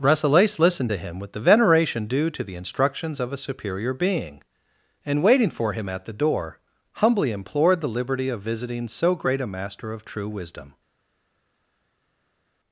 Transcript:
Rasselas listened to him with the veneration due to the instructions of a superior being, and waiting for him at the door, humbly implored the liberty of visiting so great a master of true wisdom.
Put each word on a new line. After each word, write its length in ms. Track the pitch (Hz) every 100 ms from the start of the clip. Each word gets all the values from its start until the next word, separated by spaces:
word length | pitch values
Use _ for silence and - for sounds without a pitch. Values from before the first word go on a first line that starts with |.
Rasselas 560 | 135 151 147 151 208 -
listened 320 | 175 180 120
to 100 | 98
him 220 | 90 87
with 140 | 98
the 80 | 107
veneration 680 | 131 226 214 160 165 113 107
due 240 | 131 160
to 140 | -
the 100 | 98
instructions 640 | 90 87 - 139 - 160 139
of 140 | 123
a 40 | 135
superior 560 | - 127 104 95 117
being, 500 | 131 180 175 87 73 _ _ _ _ _ _
and 200 | 147 147
waiting 260 | 180 262 202
for 220 | - 110
him 160 | 101 98
at 160 | 95
the 80 | -
door, 480 | 107 151 117 80 - _ _ _
humbly 400 | - 233 214 139
implored 480 | 101 95 147 165 180
the 80 | 147
liberty 400 | 113 123 131 131
of 120 | 113
visiting 460 | 104 113 120 120 120
so 300 | - 175 180
great 240 | 131 135
a 60 | 120
master 440 | 95 101 - 110
of 140 | 110
true 240 | - 110 104
wisdom. 460 | 104 85 - 71 _ _ _ _ _ _ _ _ _ _ _ _ _ _ _ _ _ _ _ _